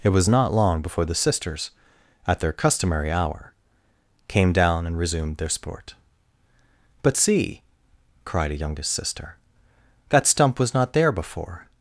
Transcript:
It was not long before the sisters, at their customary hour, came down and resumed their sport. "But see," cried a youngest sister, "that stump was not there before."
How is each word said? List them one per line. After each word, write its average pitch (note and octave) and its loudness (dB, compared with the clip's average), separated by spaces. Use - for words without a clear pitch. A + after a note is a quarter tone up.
It G#2+ 4
was F#2+ 4
not A2+ 4
long F#2 2
before E2+ -2
the E2 -4
sisters, - -4
at - 0
their - 0
customary D#2+ 0
hour, E2+ -4
came F#2 4
down E2+ 2
and E2 -4
resumed D#2+ -2
their D#2+ -6
sport. - -10
"But - 2
see," - 0
cried D#2 -2
a D2 -4
youngest D2+ -4
sister, - -8
"that C#3+ 4
stump C3+ 4
was B2+ 0
not B2+ 0
there D#3+ 4
before." F2 -8